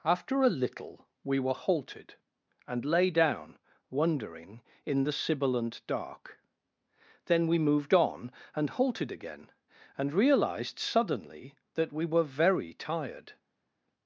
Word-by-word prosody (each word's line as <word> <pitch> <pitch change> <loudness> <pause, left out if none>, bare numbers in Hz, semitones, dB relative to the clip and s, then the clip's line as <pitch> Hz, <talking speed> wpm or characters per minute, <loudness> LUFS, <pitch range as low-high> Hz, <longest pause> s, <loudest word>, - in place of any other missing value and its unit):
After 180 - +1
a 260 - +7
little 130 - -5 0.2
we 135 0 0
were 130 -1 0
halted, - - -3 0.5
and 125 0 -5
lay 170 +5 +3
down, 165 - +1 0.3
wondering, 115 - -2 0.2
in 135 -2 +1
the 150 +2 0
sibilant 130 -7 -1
dark; - - -7 0.9
then 170 -1 +3
we 170 +1 +3
moved 150 0 +2
on 155 -8 +3 0.2
and 150 -1 -1
halted 255 -1 -1
again, - - -11 0.5
and 140 +2 -2
realized 265 +9 +3
suddenly 175 - -2 0.2
that 160 -1 -1
we 155 +3 -2
were 165 0 +3
very 150 - +1
tired. - - -6
150 Hz, 125 wpm, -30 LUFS, 135-170 Hz, 0.9 s, a